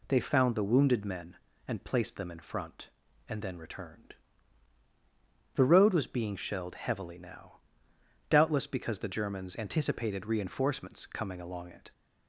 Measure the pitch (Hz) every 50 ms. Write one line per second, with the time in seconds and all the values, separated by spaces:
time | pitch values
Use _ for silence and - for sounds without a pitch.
0 | - - 139 123 - - - 135 127 123 113 113 101 101 117 135 143 135 127 107
1 | 101 101 95 87 87 87 90 - _ _ _ _ _ - 120 101 - - - 123
2 | 110 - - - 92 87 85 82 - - - 101 85 82 _ - - - _ _
3 | _ _ _ _ _ - 113 107 98 95 90 87 80 78 - - 90 80 78 78
4 | 78 _ - _ _ _ _ _ _ _ _ _ _ _ _ _ _ _ _ _
5 | _ _ _ _ _ _ _ _ _ _ _ - 131 131 165 185 202 214 190 160
6 | 123 - - 123 113 104 101 - - - 104 95 87 90 90 - - - 113 -
7 | 92 85 87 90 90 87 - - - - - - _ _ _ _ _ _ _ _
8 | _ _ _ _ _ _ 156 147 160 156 156 135 - - - 117 - - 110 -
9 | - 98 - 110 107 101 101 95 95 92 - - 110 98 - 160 143 - 123 -
10 | 120 107 98 98 92 104 113 107 98 87 - - 127 143 135 - - 87 - -
11 | - - - - 110 98 92 87 87 87 90 87 87 87 - - _ - _ _
12 | _ _ _ _ _